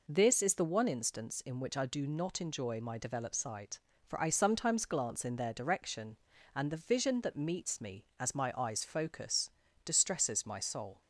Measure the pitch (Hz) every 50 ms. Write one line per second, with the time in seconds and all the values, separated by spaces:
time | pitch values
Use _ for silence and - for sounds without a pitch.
0 | _ - 147 180 202 247 254 - 196 190 - - 175 160 175 214 247 233 143 120
1 | 113 - - 113 110 110 - - - 135 123 123 131 - - 135 135 127 - 147
2 | 143 139 151 160 175 185 - - 180 160 147 - 131 120 113 113 117 117 113 110
3 | - 120 135 117 113 113 - - - 127 110 101 104 - - - _ _ _ _
4 | _ _ - - 160 160 - - 208 202 220 - - 233 233 220 - - 170 147
5 | 123 117 - - - 123 123 120 123 117 113 - 123 151 185 - - - - 113
6 | 107 110 110 _ _ _ _ - - - _ 135 143 147 160 160 - - 240 254
7 | - 277 254 247 - - - 143 143 160 175 180 - - - - 117 101 95 104
8 | - _ _ _ 127 127 - 143 135 127 - 117 127 113 110 - - - - 160
9 | 160 160 - - 110 - - - - - _ _ _ _ _ _ _ - - -
10 | - - 190 - - - 110 - - 104 104 98 - - - 135 107 98 95 -
11 | _